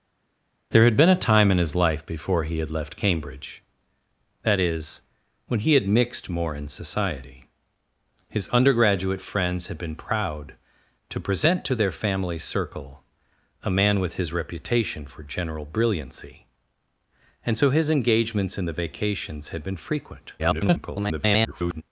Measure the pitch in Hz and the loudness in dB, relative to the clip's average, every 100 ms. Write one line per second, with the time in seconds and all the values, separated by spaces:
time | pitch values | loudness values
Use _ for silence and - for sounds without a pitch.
0 | _ _ _ _ _ _ _ 113 117 110 | _ _ _ _ _ _ _ 6 6 6
1 | 170 180 - 110 101 90 85 85 87 78 | 4 4 4 4 6 4 2 2 2 2
2 | - 80 - 87 78 80 78 78 76 - | -6 -8 -2 -2 0 -2 -2 -4 -6 -2
3 | 101 85 76 69 - - _ _ _ _ | 0 0 -4 -12 -16 -18 _ _ _ _
4 | _ _ _ _ 113 101 87 82 78 - | _ _ _ _ 0 2 2 0 -6 -12
5 | _ _ _ _ _ 117 123 147 98 110 | _ _ _ _ _ -2 4 4 4 2
6 | 120 - - 85 82 73 73 - 82 104 | 2 -2 -4 -2 -2 -4 -8 -8 -6 -2
7 | 98 71 65 65 _ _ _ _ _ _ | -2 -4 -12 -20 _ _ _ _ _ _
8 | _ _ _ 107 - 120 131 117 110 98 | _ _ _ -6 0 2 4 4 4 2
9 | 95 95 - 101 90 90 - 85 82 78 | 0 -4 -4 -2 0 -2 -4 -6 -6 -8
10 | - 110 95 76 71 - _ _ _ _ | -4 -4 -2 -6 -10 -18 _ _ _ _
11 | _ - 95 95 151 180 - 117 98 - | _ -8 -2 0 2 0 -2 0 0 0
12 | 107 95 92 85 - 101 85 85 69 69 | -2 -2 -2 -4 -4 -4 -4 -8 -12 -18
13 | _ _ _ _ _ _ 107 95 101 101 | _ _ _ _ _ _ 0 4 4 4
14 | 90 - 82 85 82 85 - 120 107 - | 0 -2 -2 -4 -6 -8 -2 -2 -2 -6
15 | 73 - 73 - 82 78 73 92 117 87 | -12 -14 -10 -6 -4 -6 -6 -2 0 -2
16 | 65 - 69 65 _ _ _ _ _ _ | -6 -12 -16 -20 _ _ _ _ _ _
17 | _ _ _ _ - 110 139 147 151 156 | _ _ _ _ -2 2 4 4 2 2
18 | 117 113 113 107 95 - 87 80 85 - | 4 2 2 0 -2 -2 -4 -2 -6 -2
19 | 107 101 - 78 73 80 85 95 - 151 | -4 -4 -6 -8 -8 -8 -6 -8 -6 -6
20 | - 71 - - 80 80 98 85 - 71 | -6 -18 -18 -2 0 2 2 2 0 -4
21 | 104 95 107 104 113 - 87 82 - | -4 0 2 4 2 -2 -4 -4 -12